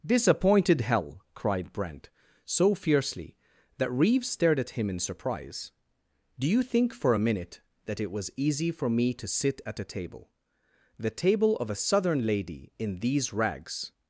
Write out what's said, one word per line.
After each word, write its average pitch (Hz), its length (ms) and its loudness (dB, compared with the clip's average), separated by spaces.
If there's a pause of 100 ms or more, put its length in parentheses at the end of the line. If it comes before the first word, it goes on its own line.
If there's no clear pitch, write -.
"Disappointed 190 760 4
hell!" 98 420 -2 (120)
cried 95 360 -4
Brent, 85 380 -8 (360)
so 196 300 2
fiercely 139 600 -2 (420)
that 127 120 0
Reeves 214 380 2
stared 160 300 2
at 123 120 -4
him 107 180 -2
in 92 100 -4
surprise. 85 760 -8 (680)
"Do 127 80 -2
you 226 160 2
think 240 300 2
for 123 220 2
a 107 40 4
minute 101 440 -2 (240)
that 107 160 -4
it 98 100 -2
was 98 260 -6
easy 151 340 0
for 139 180 -4
me 120 260 2
to - 120 -10
sit - 380 -4
at 110 140 -8
a 101 40 -8
table - 460 -10 (680)
the 110 120 -4
table 214 480 2
of 107 120 0
a 101 60 -2
southern 175 500 0
lady 92 520 -2
in 101 180 -4
these 127 380 -2
rags? 92 580 -4 (180)